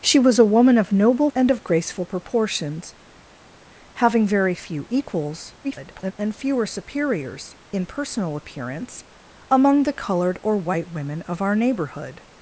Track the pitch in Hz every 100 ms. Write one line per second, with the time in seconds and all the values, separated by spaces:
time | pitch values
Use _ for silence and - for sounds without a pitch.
0 | - 285 254 226 220 220 247 240 196 196
1 | 214 247 294 262 254 240 - 165 - -
2 | 175 185 - 240 214 - 147 156 - -
3 | - - - - - - - - - -
4 | 247 226 208 202 190 175 - 160 - 254
5 | - 175 147 160 - - 277 143 143 -
6 | 190 - 208 - 269 269 214 - - 277
7 | 294 185 131 131 - - - 202 180 -
8 | 285 - 175 147 - - 123 143 247 -
9 | - - - - - 262 277 285 285 277
10 | - 180 180 185 214 208 165 170 170 165
11 | 143 156 - 170 196 208 240 220 143 -
12 | 135 143 - -